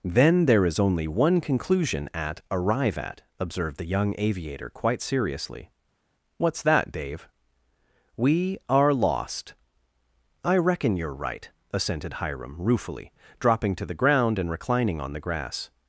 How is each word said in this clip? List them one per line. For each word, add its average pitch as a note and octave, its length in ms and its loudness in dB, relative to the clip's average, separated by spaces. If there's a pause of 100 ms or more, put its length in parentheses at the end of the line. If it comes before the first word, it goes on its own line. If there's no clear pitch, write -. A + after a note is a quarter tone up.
"Then D3+ 420 4
there A2 200 6
is E2 140 2
only F2+ 280 2
one C#3+ 340 2
conclusion C3 720 0
at D#2 360 -6
arrive G2+ 480 0
at," - 240 -8 (180)
observed E2 380 -4
the - 80 -6
young G2 320 0
aviator E2 520 -4
quite - 320 -2
seriously. C#2+ 680 -4 (680)
"What's E3+ 240 0
that, D3+ 300 2
Dave?" D2+ 360 -8 (880)
"We E3+ 440 0 (100)
are C#3+ 240 4
lost." E2+ 640 -2 (880)
"I F#3 140 2
reckon E3 400 2
you're D#2+ 160 -4
right," C2 360 -8 (240)
assented F2+ 400 -2
Hiram C#2 460 -6
ruefully, F2 520 0 (280)
dropping A2 380 2
to F#2+ 80 -6
the E2+ 80 -6
ground B2 440 2
and E2+ 140 -2
reclining G2+ 500 0
on C#2 120 -6
the D2+ 60 -6
grass. D2+ 500 -6 (200)